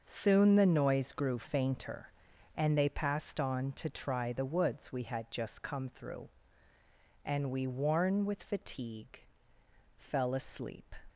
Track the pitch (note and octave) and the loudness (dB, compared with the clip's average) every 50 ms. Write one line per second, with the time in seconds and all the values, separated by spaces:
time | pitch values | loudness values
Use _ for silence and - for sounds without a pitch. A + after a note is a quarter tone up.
0 | _ - - - - G3+ G3 G3 G3+ G#3 G3+ G3+ G3+ F#3 E3 D3+ C#3+ C#3 C3+ C3+ | _ -10 -8 0 4 6 6 8 8 8 8 8 8 6 6 6 4 4 4 2
1 | C3 - - - D3 C3 B2 A#2+ - - - C#3 C3 C3+ C3 - - - - - | 0 -2 -4 -2 0 0 0 -2 -4 -2 0 0 2 0 -2 -2 -4 -8 -8 -10
2 | - - _ - - - - - - - - - D#3 D3+ D3+ D3 C#3+ C#3+ - - | -12 -20 _ -20 -20 -20 -20 -20 -20 -14 -4 0 0 2 4 4 2 2 0 0
3 | D#3+ C#3+ C#3+ D3+ - - - - C#3+ C3 C3 C3 C3 C3+ C3+ - - D3+ - - | -2 0 -2 -2 -4 -4 -4 -2 -2 0 0 -2 -2 -4 -6 -6 -8 -6 -6 -6
4 | - - C3 B2 A#2+ A#2+ A#2+ B2+ C3+ C3 D3+ F3+ F3+ C3+ A2 - - - - B2+ | -4 -2 -2 -2 -2 -2 -2 -2 -4 -2 0 0 0 0 0 -4 -12 -8 -6 -6
5 | A#2+ - B2 A2+ A2+ _ - - A2+ G#2+ - - - - D3+ C3+ C3+ B2+ - - | -4 -4 -4 -6 -6 _ -6 -6 -6 -6 -6 -10 -8 -6 -6 -6 -6 -8 -10 -12
6 | A#2+ A2+ G2+ F2 - - _ - _ _ _ _ - - _ _ _ _ _ _ | -10 -10 -10 -10 -10 -14 _ -20 _ _ _ _ -20 -20 _ _ _ _ _ _
7 | _ _ _ - _ - C#3+ C#3+ C#3+ C3+ B2+ C3+ C3 C3 B2 C3 C#3+ D3+ D#3 E3 | _ _ _ -14 _ -4 -4 -2 -2 -2 -2 -2 -2 -2 -2 -2 0 0 2 2
8 | F3+ F#3 G3 G3+ G3+ G3+ G3+ - - - G#3 F#3+ - - - - B2 A#2 A2+ A2 | 2 2 2 0 0 -2 -4 -6 -4 -6 -6 -4 -4 -8 -6 -6 -8 -8 -8 -10
9 | A2 - - - - _ _ _ _ _ - _ _ _ _ - _ - _ - | -14 -16 -20 -20 -20 _ _ _ _ _ -20 _ _ _ _ -20 _ -20 _ -20
10 | - - - C3+ B2+ B2+ B2+ C3+ - - - - B2 A2+ - - - _ - - | -10 -2 0 0 2 2 0 0 0 0 -2 -2 -4 -8 -10 -12 -16 _ -16 -16
11 | - - _ | -16 -16 _